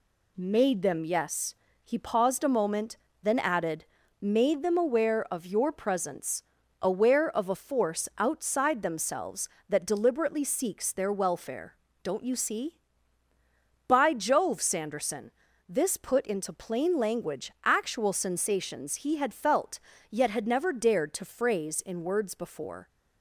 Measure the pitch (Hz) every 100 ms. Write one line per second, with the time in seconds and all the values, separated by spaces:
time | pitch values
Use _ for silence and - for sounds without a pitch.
0 | _ _ _ - 185 214 269 208 190 165
1 | 160 175 147 - - - _ _ _ 233
2 | - 233 247 254 277 240 208 208 220 -
3 | _ _ 208 247 - 175 165 156 - _
4 | _ _ 202 214 262 302 349 339 339 233
5 | 220 220 - 175 175 208 285 311 214 180
6 | 156 - - - _ _ _ _ 185 185
7 | 226 277 320 - 185 185 - 269 170 170
8 | - - 214 320 - 285 285 277 190 165
9 | - 135 92 95 - _ _ 196 180 208
10 | 233 254 320 302 277 - 233 - - -
11 | 190 202 185 170 - 123 82 _ _ _
12 | - 196 247 247 - 220 294 _ _ _
13 | _ _ _ _ _ _ _ _ - 247
14 | 311 254 190 277 370 214 - 180 156 147
15 | - 143 113 _ _ _ - 180 381 -
16 | - 262 - 196 - 170 - 226 330 339
17 | 214 233 165 139 - _ - 339 392 -
18 | 208 185 190 175 - 196 - 127 131 -
19 | 285 311 269 - - 247 - - - -
20 | _ 208 247 214 214 247 359 262 226 196
21 | 151 - 190 - 240 190 156 156 - 175
22 | 165 202 196 - 175 - - 87 - _
23 | _ _